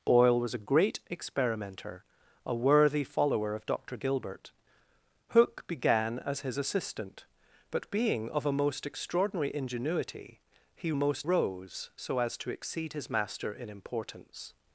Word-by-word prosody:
Boyle 120 0 +7
was 120 -2 -2
a 105 -4 -7
great 160 - +4
experimenter, 110 - -3 0.4
a 120 - -1
worthy 145 +4 +6
follower 110 -7 +1
of 110 - -7
Doctor 125 - -3
Gilbert. 135 -7 -3 0.8
Hooke 235 0 +5
began 115 -8 +2
as 140 0 -2
his 130 -2 -4
assistant, 140 - -3 0.4
but - - -4
being 205 - +1
of 150 -1 -1
a 145 - +3
most 145 0 0
extraordinary 175 +1 -1
ingenuity 135 +3 -4 0.4
he 165 - -3
most 145 +1 0
rose 95 - -1
so 125 - -3
as 120 -1 0
to - - -7
exceed 160 -1 -5
his 150 -3 -6
master 105 0 -2
in 120 0 -10
importance. 105 +2 -8
135 Hz, 140 wpm, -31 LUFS, 115-150 Hz, 0.8 s, Boyle